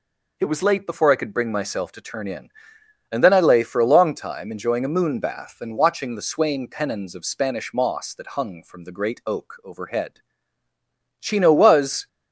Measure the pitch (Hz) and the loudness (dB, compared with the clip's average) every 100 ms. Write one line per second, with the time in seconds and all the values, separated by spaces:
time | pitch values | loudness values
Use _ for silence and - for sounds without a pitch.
0 | _ _ _ _ 151 147 190 202 196 - | _ _ _ _ -4 0 0 0 -4 2
1 | 156 131 113 110 117 104 95 101 90 113 | 4 4 0 -2 -2 -2 -4 -6 -6 -10
2 | - 113 101 82 65 _ - _ _ _ | -12 -10 -8 -10 -14 _ -20 _ _ _
3 | _ 117 170 196 165 120 117 123 120 151 | _ 4 6 6 6 4 2 0 6 6
4 | 175 - 92 71 95 107 117 120 135 170 | 4 -2 -10 -10 -10 -6 -2 -2 -2 -2
5 | 170 120 78 60 - _ 117 110 160 - | -2 -2 -4 -6 -14 _ -10 0 0 0
6 | 127 113 - - 156 139 123 - 147 107 | -10 -8 -8 -2 -2 -2 -8 -6 -6 -4
7 | 92 92 - - 135 120 - 120 123 78 | -8 -10 -10 -4 -4 -4 -6 -2 -2 -2
8 | - - - - 117 85 _ 90 87 90 | -10 -14 -10 -6 -6 -10 _ -16 -14 -4
9 | 104 123 - 101 _ - 98 90 90 113 | -4 -4 -6 -6 _ -20 -18 -12 -6 -6
10 | 85 _ _ _ _ _ _ _ _ _ | -6 _ _ _ _ _ _ _ _ _
11 | _ _ - 208 180 156 214 156 139 - | _ _ -4 4 4 8 8 6 2 -8
12 | - _ _ | -12 _ _